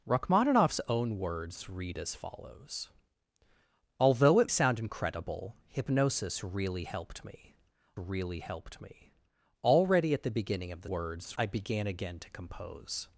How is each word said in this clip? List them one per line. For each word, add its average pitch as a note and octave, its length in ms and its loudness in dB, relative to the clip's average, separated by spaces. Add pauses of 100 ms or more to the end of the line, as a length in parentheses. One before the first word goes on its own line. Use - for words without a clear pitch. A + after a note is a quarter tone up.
Rachmaninoff's G3 840 4
own A#2 320 0
words E2+ 500 -6
read F2+ 300 -6
as D#2+ 160 -6
follows: - 760 -12 (1080)
"Although C3+ 400 6
it B3 100 2
sound B2+ 320 2
incredible, F2 720 -6 (100)
hypnosis C3+ 760 0
really F#2 400 -2
helped - 400 -10
me - 320 -18 (420)
really F#2 420 -4
helped - 420 -10
me. - 320 -18 (500)
Already E3 520 6
at - 80 -4
the B2 80 0
beginning F#2+ 400 -2
of F2 100 -10
the F#2 80 -12
words E2+ 500 -4
I A#2 80 2
began G#2 400 -4
again F2 340 -6
to - 100 -16
compose. E2+ 760 -10 (100)